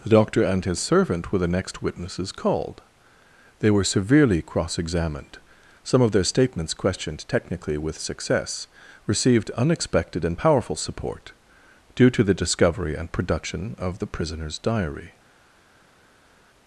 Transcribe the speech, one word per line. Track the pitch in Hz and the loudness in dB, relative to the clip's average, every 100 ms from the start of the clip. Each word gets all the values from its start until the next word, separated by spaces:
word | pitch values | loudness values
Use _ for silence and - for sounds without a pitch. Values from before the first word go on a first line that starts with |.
The | 104 | 6
doctor | 110 107 113 | 6 6 2
and | 90 92 | 2 2
his | 92 85 | 0 -4
servant | - 175 175 87 - | 2 2 2 -2 -2
were | 98 | 0
the | 87 | 2
next | 90 - - | 0 -4 -6
witnesses | 85 - 87 - 92 | -6 -6 -12 -8 -8
called. | - 208 113 - - _ _ _ _ _ _ _ _ | -4 -2 -2 -4 -12 _ _ _ _ _ _ _ _
They | 110 | 2
were | 104 | 4
severely | 92 110 98 147 139 85 | 2 0 4 6 6 2
cross | - 101 85 - | 0 -4 -2 -4
examined. | 82 87 82 71 - - _ _ _ _ | -2 -2 -2 -4 -12 -20 _ _ _ _
Some | - 127 | 0 2
of | 117 | 4
their | 101 | 4
statements | 90 - 127 90 80 | 2 2 0 0 -8
questioned | - 101 92 - 76 - | -2 -2 -2 -8 -10 -4
technically | 120 - 90 - 76 | -4 -4 -8 -4 -4
with | 78 - | -4 -6
success | - 76 - 117 - - - - - - - | -10 -10 -2 -2 -2 -12 -14 -20 -20 -10 -4
received | 104 131 117 - | 2 4 4 2
unexpected | - 139 165 - 87 - 85 | 0 0 0 0 0 0 -4
and | 82 85 | -4 0
powerful | 160 139 - 80 | 2 2 0 -8
support, | - - 60 - - _ _ _ _ _ _ - | -8 -8 -8 -10 -16 _ _ _ _ _ _ 4
due | 123 | 6
to | 123 | 6
the | 101 | 2
discovery | 90 87 - 87 76 80 | 2 0 2 2 2 -6
and | 73 82 | -6 -6
production | - 87 80 - 80 98 - | -6 -2 -4 -4 -8 -10 -6
of | 92 90 | -8 -6
the | 104 | -10
prisoner's | - 82 80 78 - | -6 -8 -6 -10 -6
diary. | - 113 82 71 82 _ _ _ _ _ _ _ _ _ _ _ _ _ _ _ | -2 -2 -4 -6 -14 _ _ _ _ _ _ _ _ _ _ _ _ _ _ _